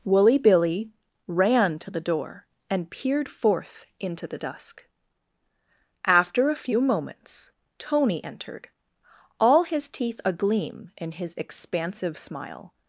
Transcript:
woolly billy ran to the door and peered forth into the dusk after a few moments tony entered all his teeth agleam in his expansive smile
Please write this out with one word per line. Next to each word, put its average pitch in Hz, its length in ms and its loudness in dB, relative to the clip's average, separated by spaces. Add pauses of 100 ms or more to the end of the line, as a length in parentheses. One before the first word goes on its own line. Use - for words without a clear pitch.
woolly 202 340 6
billy 190 540 2 (360)
ran 185 520 2
to - 120 -10
the 165 100 -6
door 160 460 -4 (220)
and 180 200 -2
peered 277 400 -4
forth - 560 -2 (140)
into 175 280 -6
the 156 100 -8
dusk - 480 -10 (1200)
after 185 440 4
a 302 60 -2
few 214 240 -2
moments 196 720 -2 (260)
tony 269 480 0
entered - 460 -12 (680)
all 269 240 6
his 311 260 -2
teeth 233 340 -4
agleam 185 760 -2
in 165 160 -8
his 165 240 -8
expansive 175 800 -6
smile - 580 -10 (140)